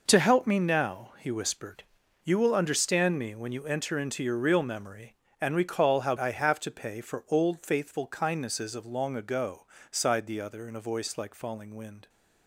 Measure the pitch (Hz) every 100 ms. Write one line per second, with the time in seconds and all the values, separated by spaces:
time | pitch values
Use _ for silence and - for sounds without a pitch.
0 | - 196 165 254 240 202 175 160 120 95
1 | 120 - 139 113 101 - 101 - - _
2 | _ _ - 196 233 208 165 147 - 175
3 | 180 165 110 107 120 127 147 151 - 156
4 | 139 - 127 120 139 175 131 107 101 98
5 | 117 _ _ _ 139 165 180 - 143 135
6 | 131 127 127 117 151 151 151 - 120 107
7 | - 123 - 151 170 170 - 147 147 -
8 | 131 - 160 160 120 - 110 117 113 123
9 | 135 127 101 127 113 87 _ - - -
10 | 131 117 110 107 104 107 117 113 110 113
11 | 107 - 104 - 120 110 107 107 107 104
12 | - _ _ _